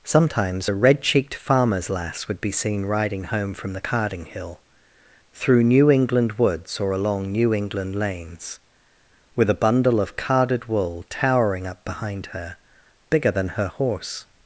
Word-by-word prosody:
Sometimes 105 - +1
a 105 - +1
red 130 +8 +5
cheeked 140 -2 +2
farmer's 120 -10 +1
lass 85 -4 -5
would - - -5
be 105 - -3
seen 100 0 -2
riding 105 -2 -2
home 100 +1 -3
from 95 -1 -8
the 95 - -8
carding 100 -6 -3
hill, - - -12 0.7
through 120 -2 +4
New 135 +5 +6
England 125 -4 +3
woods 85 -8 -1
or 100 -2 -1
along 95 0 -2
New 115 +1 +2
England 100 -2 -4
lanes, 85 -6 -6 0.8
with - - +3
a - - +3
bundle 120 +1 +3
of 100 - -2
carded 130 -3 +1
wool 90 -5 -3
towering 110 -8 +1
up 90 0 -11
behind 100 -4 -8
her - - -10 0.5
bigger 155 -1 +3
than 95 -1 -2
her - - -3
horse. - - -4
105 Hz, 160 wpm, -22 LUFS, 95-125 Hz, 0.8 s, New